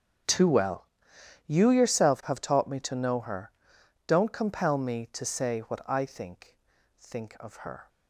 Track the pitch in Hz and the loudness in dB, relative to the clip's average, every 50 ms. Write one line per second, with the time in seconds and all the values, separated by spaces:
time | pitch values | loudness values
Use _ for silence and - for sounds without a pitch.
0 | _ _ _ _ _ - - - 185 175 143 110 95 98 87 - _ _ _ _ | _ _ _ _ _ -4 2 4 4 6 6 4 4 2 -4 -8 _ _ _ _
1 | _ _ _ - - - - _ _ - 151 165 208 247 254 254 247 - - - | _ _ _ -20 -20 -20 -20 _ _ -2 2 4 6 6 6 6 4 4 4 2
2 | 185 151 131 - - - 139 - - - 143 139 - - 139 131 - - 135 127 | 4 4 2 0 -2 -6 -6 -6 -2 2 2 2 2 0 -6 -8 -8 -8 -6 -4
3 | 127 127 123 123 113 120 104 92 110 - _ _ _ _ _ _ _ _ _ _ | -2 -2 -2 -4 -4 -8 -10 -10 -10 -14 _ _ _ _ _ _ _ _ _ _
4 | _ - 160 170 214 220 - - 226 208 - - 190 160 143 139 135 127 120 117 | _ 2 2 4 4 0 -2 -4 -4 -4 -2 -2 0 0 0 0 -2 -2 -4 -6
5 | 117 - - - 135 - - - 135 123 120 113 113 _ 117 - - - 131 135 | -8 -10 -12 -10 -8 -8 -4 -4 -2 -2 -2 -4 -6 _ -10 -10 -6 -4 -2 -2
6 | 139 135 - - 104 87 90 _ - _ _ _ _ _ _ _ _ _ _ _ | -2 -4 -8 -12 -12 -12 -14 _ -20 _ _ _ _ _ _ _ _ _ _ _
7 | - - - 120 110 104 - - - 107 - - - - 64 - - _ _ _ | -18 -12 -10 -10 -10 -10 -16 -18 -18 -18 -18 -14 -14 -14 -14 -14 -18 _ _ _
8 | _ | _